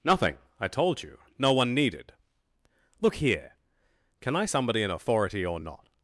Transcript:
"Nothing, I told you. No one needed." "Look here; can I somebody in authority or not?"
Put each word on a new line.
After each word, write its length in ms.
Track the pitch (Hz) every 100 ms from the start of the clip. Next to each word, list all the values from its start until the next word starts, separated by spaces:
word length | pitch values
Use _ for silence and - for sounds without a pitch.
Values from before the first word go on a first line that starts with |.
"Nothing, 340 | 156 185 90 69 _ _
I 80 | 95
told 340 | - 180 147
you. 160 | 76 - - -
No 160 | 135
one 200 | 131 123
needed." 400 | 127 139 69 - _ _ _ _ _ _ _ _ _
"Look 160 | 220
here; 420 | - 147 95 - _ _ _ _ _ _ _
can 160 | 123
I 100 | 160
somebody 380 | 208 143 123 110
in 80 | 104
authority 540 | 85 - 113 98 101
or 140 | 90 85
not?" 340 | 80 73 _ _